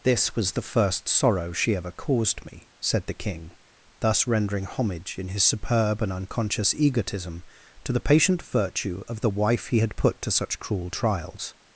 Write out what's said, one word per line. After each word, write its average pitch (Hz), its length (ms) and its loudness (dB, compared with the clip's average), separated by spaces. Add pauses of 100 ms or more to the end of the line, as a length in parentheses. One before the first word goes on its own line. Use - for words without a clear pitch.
"This - 320 2
was 107 180 0
the - 100 -2
first - 440 0
sorrow 92 440 2
she 104 240 0
ever 90 160 -6
caused - 540 0
me," - 240 -16 (100)
said - 260 0
the - 80 -4
king, 82 420 -6 (440)
thus - 260 2
rendering 104 400 0
homage 95 540 -4
in 92 80 -6
his 95 160 -2
superb 107 580 2
and 101 100 0
unconscious 98 640 -2
egotism, 98 680 0 (400)
to 135 100 -2
the 120 60 2
patient 160 420 4
virtue 95 680 -2
of 113 140 -6
the 113 80 2
wife 107 380 2
he 120 120 2
had 107 160 0
put - 280 2
to 104 80 -2
such - 280 -2
cruel 90 300 -4
trials. 90 640 -2 (220)